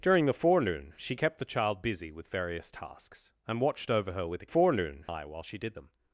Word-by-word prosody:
During 185 -4 +6
the 130 - +4
forenoon 120 - +3
she 130 - -4
kept 155 +4 +1
the 135 - -5
child 105 -5 0
busy 90 -9 -3
with 80 +2 -15
various 85 -2 -4
tasks - - -13 0.2
and 110 +2 -2
watched 140 -2 +1
over 105 -5 +1
her 95 -2 -3
with 90 +1 -6
a - - -17
forenoon 125 - +3
eye 80 -3 -7
while 75 +3 -11
she 85 +6 -10
did 115 0 -7
them. - - -17
105 Hz, 225 wpm, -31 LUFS, 85-135 Hz, 0.2 s, During